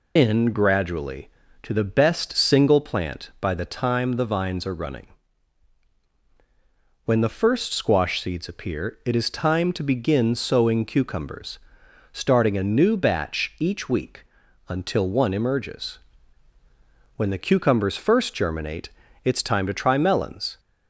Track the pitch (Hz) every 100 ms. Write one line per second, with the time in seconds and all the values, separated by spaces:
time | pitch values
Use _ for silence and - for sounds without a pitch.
0 | _ 170 117 110 117 104 101 98 90 85
1 | 69 67 - _ _ - - 107 104 135
2 | 151 170 - - - 139 143 147 147 104
3 | 78 - - - 98 87 87 - 127 123
4 | 127 120 117 101 95 90 95 85 76 62
5 | - _ _ _ _ _ _ _ _ _
6 | _ _ _ _ _ _ _ _ _ _
7 | - 113 110 - 220 247 - - - 98
8 | 90 - - 87 - - 101 76 101 -
9 | - 117 - - 156 160 175 175 143 127
10 | 117 147 113 117 - 127 117 113 110 143
11 | 123 85 71 - - - - - - -
12 | _ - - 123 110 98 98 110 196 220
13 | 143 82 73 - - - 165 208 - 117
14 | 64 - _ _ _ _ - 90 90 113
15 | 92 110 117 98 117 135 - - - -
16 | - _ - _ _ _ _ _ _ _
17 | _ - 104 95 - 190 156 120 101 -
18 | - 240 - - 90 80 78 80 - _
19 | _ _ 127 - - 101 95 98 131 135
20 | 180 151 76 - - - _ _